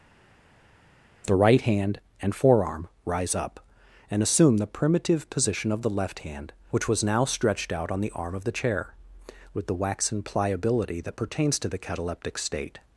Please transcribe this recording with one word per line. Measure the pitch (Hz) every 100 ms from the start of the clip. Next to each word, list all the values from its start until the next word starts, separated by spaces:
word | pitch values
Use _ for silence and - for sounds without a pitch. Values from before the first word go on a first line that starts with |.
| - - - - - - - - - - - -
The | -
right | 95 104 127
hand | - 101 98 101 _ _
and | 98
forearm | - 135 117 85 78 85 _
rise | - 87 90
up | 92 82 - _ _ - - -
and | 104
assume | 107 - 160 107
the | 104
primitive | - 151 170 - 160 -
position | - 117 92 110
of | 107
the | 117
left | 101 92 -
hand, | 78 71 73 - -
which | 120 -
was | 110
now | 104 110
stretched | 131 - 117 98 -
out | 85 85
on | 95
the | 104
arm | - 85
of | 95
the | 110
chair, | - 127 95 - - - - - - -
with | -
the | 101
waxen | 90 98 98 - 107
pliability | 101 107 101 92 113 123 92 85
that | 85
pertains | - 110 - 151 139
to | 101
the | 92
cataleptic | - 82 85 82 - -
state." | - 76 71 - _